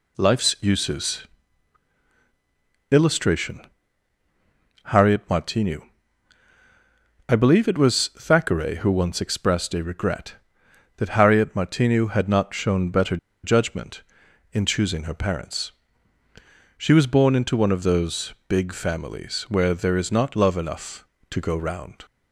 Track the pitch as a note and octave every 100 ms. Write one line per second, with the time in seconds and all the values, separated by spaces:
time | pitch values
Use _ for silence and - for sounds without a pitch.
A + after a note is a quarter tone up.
0 | _ - G2 B2+ - - G2+ F#2+ - D2
1 | - - - _ _ _ _ _ _ _
2 | _ _ _ _ _ _ _ _ _ C#3
3 | D#3+ - G#2+ E2 - G#2 - _ _ _
4 | _ _ _ _ _ _ _ _ - G#2
5 | G#2 G#2 _ F2 - A2+ G#2 D2 - _
6 | _ _ _ _ _ _ _ _ _ _
7 | _ _ - A2+ B2 F#3 A3+ F#3 C3+ -
8 | - - - D#3+ - E2 D#2 E2 G#2+ F#2
9 | F2 - F#2 - G2+ F2 - F2 E2 F2
10 | G2 E2+ - - _ _ _ _ _ _
11 | G#2 A2+ G#2 G#2+ G#2+ G#2 F2+ - A#2+ A#2
12 | A2 G#2+ F#2+ G2 G2 - - F#2+ F2+ F#2+
13 | F#2+ F2 _ _ - A#2 A2+ - - -
14 | _ _ _ _ _ G#2+ G2 - G2+ E2
15 | D#2+ D2+ G2+ D#2 - - - _ _ _
16 | _ _ _ - _ _ _ _ - D#3
17 | C3+ C3+ C3+ C3 B2 A#2+ G#2 F#2 F#2 F2
18 | E2+ - - - _ F#2+ F2+ F#2+ F2 E2
19 | C#2+ G#1+ - - - G2+ F2+ F2 F#2 F2+
20 | F2 A2 C3+ G#2+ G2 F2+ D#2+ D2+ - -
21 | _ _ _ - E2+ E2 D#2+ F2 C2+ -
22 | - _ _